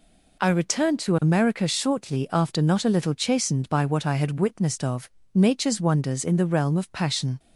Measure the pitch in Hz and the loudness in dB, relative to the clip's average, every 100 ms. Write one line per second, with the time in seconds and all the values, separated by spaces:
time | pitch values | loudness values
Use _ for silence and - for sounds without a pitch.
0 | _ _ _ _ 185 175 165 - 320 294 | _ _ _ _ 0 0 0 0 0 0
1 | - 165 156 180 233 - 170 - 269 269 | 0 2 4 4 2 0 -2 -2 -2 -4
2 | - 135 135 170 165 - 151 190 233 190 | -4 -4 -2 0 0 2 2 2 2 0
3 | 160 147 - 254 - 139 131 147 143 151 | 0 -4 -2 -2 0 -2 0 -2 0 -2
4 | 147 139 147 143 208 - 165 - 135 123 | -2 -2 -2 -2 -2 0 -4 -2 -4 -4
5 | - - - 190 202 262 277 214 170 156 | -10 -20 -2 4 4 2 -2 0 2 2
6 | 135 131 165 175 175 165 143 165 185 - | 0 -4 0 0 2 0 2 0 -4 -4
7 | 165 - 135 127 _ | -4 -2 -4 -6 _